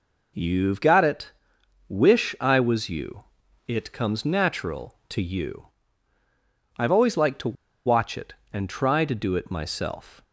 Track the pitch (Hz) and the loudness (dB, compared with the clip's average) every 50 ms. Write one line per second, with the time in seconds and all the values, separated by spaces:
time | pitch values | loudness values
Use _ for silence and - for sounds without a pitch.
0 | _ _ _ _ _ _ _ - 87 85 90 92 92 98 98 - - 151 165 190 | _ _ _ _ _ _ _ -4 -2 0 0 2 2 0 0 2 4 4 6 6
1 | 175 151 - - - - _ _ _ _ _ _ _ _ _ _ _ _ 98 98 | 4 2 -2 -4 -12 -20 _ _ _ _ _ _ _ _ _ _ _ _ 0 4
2 | 117 185 233 226 - - - - 127 131 135 131 123 117 117 110 104 - 85 76 | 6 6 6 4 2 -6 -6 -2 2 4 4 4 4 4 0 0 -2 -4 -6 -6
3 | 62 50 - - - _ _ _ _ _ _ _ _ - 117 110 - - - - | -6 -8 -12 -16 -20 _ _ _ _ _ _ _ _ -4 -4 -4 -4 -6 -6 -4
4 | 120 107 107 107 - 147 175 196 196 170 - - - 87 76 67 62 - _ _ | -2 -2 -2 -2 -2 -2 0 0 0 -2 -2 -4 -6 -6 -6 -6 -10 -14 _ _
5 | _ _ - - 92 85 95 92 78 62 50 - - _ _ _ _ _ _ _ | _ _ -6 -6 -4 -4 -4 -4 -4 -6 -8 -12 -18 _ _ _ _ _ _ _
6 | _ _ _ _ _ _ _ _ _ _ _ _ _ _ _ - 120 123 180 214 | _ _ _ _ _ _ _ _ _ _ _ _ _ _ _ -2 0 2 4 4
7 | 247 240 - - 151 143 - - - 117 107 _ _ _ _ _ _ 123 120 117 | 4 4 2 2 0 0 -2 -4 -6 -6 -6 _ _ _ _ _ _ 2 2 2
8 | 107 - - - - - - _ _ _ - 104 98 90 - - 135 131 143 156 | 2 -2 -10 -12 -12 -14 -18 _ _ _ -6 -6 -6 -6 -4 -2 0 0 2 2
9 | 160 143 131 104 107 98 90 90 - - 92 80 78 - - - - 76 - - | 0 -2 -2 -2 -2 0 0 -2 -2 -4 -6 -6 -6 -6 -6 -6 -6 -6 -6 -10
10 | - - - - _ _ | -14 -20 -20 -20 _ _